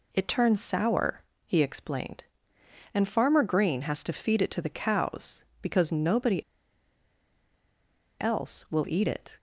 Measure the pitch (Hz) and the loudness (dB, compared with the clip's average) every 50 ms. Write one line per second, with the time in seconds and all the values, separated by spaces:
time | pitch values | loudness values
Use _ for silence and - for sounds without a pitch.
0 | _ _ _ 196 190 - - - 240 233 220 196 - - - 185 208 233 208 - | _ _ _ -2 -2 0 0 2 4 4 4 2 0 -2 -2 0 0 2 2 2
1 | - - - - _ _ _ _ _ _ - 165 143 139 - - _ - 143 131 | 0 -2 -4 -6 _ _ _ _ _ _ 2 2 2 2 -2 -10 _ -6 -6 -6
2 | - - - - - _ _ _ _ _ _ _ _ _ - - - - - 202 | -6 -8 -10 -14 -18 _ _ _ _ _ _ _ _ _ -20 -20 -20 -4 0 0
3 | 196 196 - - 240 277 302 311 247 185 - 190 214 180 139 123 139 156 147 - | 0 2 2 2 4 4 4 4 4 4 2 2 2 2 0 -2 -2 -4 -4 -4
4 | - - 151 - - - 220 208 190 - - - 151 151 _ - - 220 214 185 | -4 -6 -6 -4 -2 0 2 2 0 0 -2 -6 -6 -6 _ -4 -2 -2 0 0
5 | - - - - - - - - _ _ _ _ - 165 - 190 170 156 165 151 | 0 -2 -4 -6 -6 -6 -6 -8 _ _ _ _ -10 0 2 2 2 2 0 0
6 | 156 165 196 247 - 240 196 165 - _ _ _ _ _ _ _ _ _ _ _ | 2 2 0 2 2 0 -2 -2 -4 _ _ _ _ _ _ _ _ _ _ _
7 | _ _ _ _ _ _ _ _ _ _ _ _ _ _ _ _ _ _ _ _ | _ _ _ _ _ _ _ _ _ _ _ _ _ _ _ _ _ _ _ _
8 | _ _ _ _ - 226 226 - - - - - - _ 165 156 147 - 156 185 | _ _ _ _ -2 -2 -2 -2 -2 -4 -4 -6 -4 _ -2 -2 0 0 0 0
9 | 214 151 - - _ - - - | 0 0 -2 -4 _ -16 -20 -20